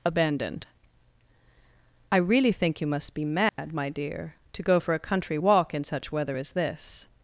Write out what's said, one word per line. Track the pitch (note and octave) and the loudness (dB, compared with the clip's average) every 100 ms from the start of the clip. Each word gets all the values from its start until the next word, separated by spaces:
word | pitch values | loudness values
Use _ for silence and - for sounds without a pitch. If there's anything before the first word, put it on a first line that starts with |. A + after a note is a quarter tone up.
ABANDONED | F3 E3 D#3 C#3+ G2+ - - _ _ _ _ _ _ _ _ _ _ _ _ _ _ | 0 2 2 2 -4 -6 -12 _ _ _ _ _ _ _ _ _ _ _ _ _ _
"I | G3 | 2
really | F3 B3 B3+ | 4 4 4
think | G3 E3+ D#3 | 2 0 0
you | D3+ | -2
must | D3 - | -2 -4
be | - | -6
mad, | D3+ D#3+ G#3+ - D3 | -2 0 0 -2 -8
my | D#3 C#3 | -4 -4
dear, | D3 C#3+ E3 E3 - _ | -4 -6 -6 -10 -14 _
to | - | -6
go | F#3 F3 | 2 2
for | E3+ | 2
a | D#3+ | -2
country | - F#3+ - | 0 -2 0
walk | D#3 F#3 G3+ E3 | 0 4 4 4
in | D3+ | -4
such | C#3+ C#3+ - | -4 -6 -4
weather | D3+ C#3 | -4 -2
as | C3 C#3 | -4 -4
this. | F3+ D#3+ - - - - _ | -2 -2 -4 -10 -12 -14 _